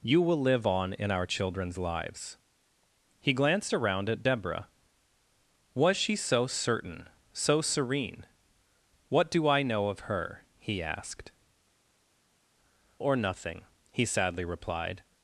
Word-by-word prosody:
"You 150 +10 +6
will 170 -3 +3
live 130 -3 +3
on 95 0 +1
in 100 0 -2
our 90 -1 0
children's 90 -1 -3
lives." 85 -2 -5 0.8
He 140 - +3
glanced 145 +10 +3
around 100 -2 +1
at 115 - -2
Deborah. 130 -5 -1 1.0
Was 175 +9 +5
she 210 +3 +2
so 125 -11 +2
certain, - - -2 0.2
so 150 +1 +3
serene? 140 -3 -1 0.8
"What - - +4
do 165 -3 +2
I 140 0 +6
know 105 -6 0
of 95 - -8
her?" - - -4
he 100 -5 -4
asked. 80 -1 -7 1.7
"Or 140 -1 +2
nothing," 100 -7 -4 0.3
he 125 - +2
sadly 90 -3 0
replied. 85 -1 -6
115 Hz, 125 wpm, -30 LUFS, 95-140 Hz, 1.7 s, You